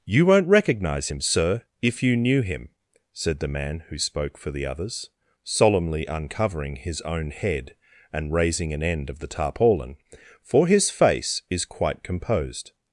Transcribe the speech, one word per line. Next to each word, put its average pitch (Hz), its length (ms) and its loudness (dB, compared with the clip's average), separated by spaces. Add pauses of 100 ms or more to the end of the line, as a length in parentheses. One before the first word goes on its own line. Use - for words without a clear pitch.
"You 131 200 4
won't 190 220 6
recognise 104 640 2
him, 73 140 -6
sir, 90 420 2 (200)
if 120 200 0
you 127 120 2
knew 123 260 2
him," 80 280 -6 (440)
said 76 280 -2
the 80 80 -2
man 71 400 -4
who 76 100 -10
spoke - 380 -6
for - 140 -8
the 69 140 -6
others, 73 460 -8 (320)
solemnly 85 640 2
uncovering 78 680 -4
his 82 240 -8
own 80 300 -4
head, 71 440 -4 (380)
and 76 200 -4
raising 85 400 0
an 76 100 -4
end 78 260 -2
of 69 100 -10
the 71 80 -10
tarpaulin, 73 680 0 (440)
"for 160 260 2
his 196 220 4
face - 640 2
is 90 140 -2
quite - 380 -4
composed." 85 680 -4 (220)